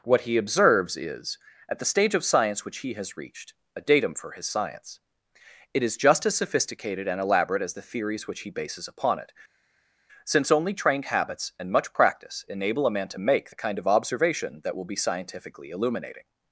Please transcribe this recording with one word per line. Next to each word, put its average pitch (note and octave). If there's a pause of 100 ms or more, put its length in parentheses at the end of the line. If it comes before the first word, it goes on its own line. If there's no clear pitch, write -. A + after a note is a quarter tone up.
What A#2+
he A#2
observes A2
is, C#2 (320)
at -
the -
stage G#3
of D3
science G#2+
which -
he C3
has G2
reached, - (220)
a -
datum A#2
for -
his -
science. - (760)
It C3
is A2+
just D3
as G#3
sophisticated -
and F#2
elaborate F#2+
as F2+
the G2
theories G#2+
which -
he -
bases E2
upon G#2+
it, - (920)
since C#3+
only D#3+
trained C#3
habits -
and F#2
much C3+
practice -
enable G#2
a A2+
man F#2+
to F#2
make A2+
the -
kind G#2
of F2+
observation A2
that F#2
will F#2
be F#2+
scientifically F2+
illuminating. F#2+ (280)